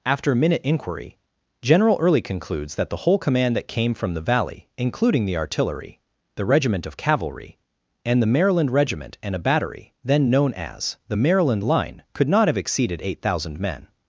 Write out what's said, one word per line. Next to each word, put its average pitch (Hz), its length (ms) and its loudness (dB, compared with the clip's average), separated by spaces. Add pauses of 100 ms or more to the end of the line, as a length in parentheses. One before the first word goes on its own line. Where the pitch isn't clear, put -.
After 135 300 0
minute 147 300 2
inquiry, 92 520 -4 (460)
General 185 380 4
Early 160 220 2
concludes 82 520 -6
that - 160 -2
"the - 160 -6
whole 185 140 4
command 127 360 2
that - 120 -4
came 117 260 0
from 95 220 -2
the 80 120 -4
Valley, 117 480 -2
including 127 500 0
the 92 120 -2
artillery, 78 640 -4 (360)
the 104 100 -4
regiment 117 420 0
of - 100 -12
cavalry, 78 640 -4 (440)
and 123 160 2
the 113 140 2
Maryland 170 380 2
regiment 85 500 -2
and 98 140 -4
a 90 40 -4
battery, 123 540 -2 (100)
then 135 280 2
known 139 240 2
as 60 420 -8 (100)
'The 107 100 -2
Maryland 135 480 2
Line,' 120 380 -2 (120)
could - 160 0
not 202 180 4
have 131 80 0
exceeded 92 460 -2
eight 95 200 -6
thousand 82 380 -2
men." 82 280 -6 (220)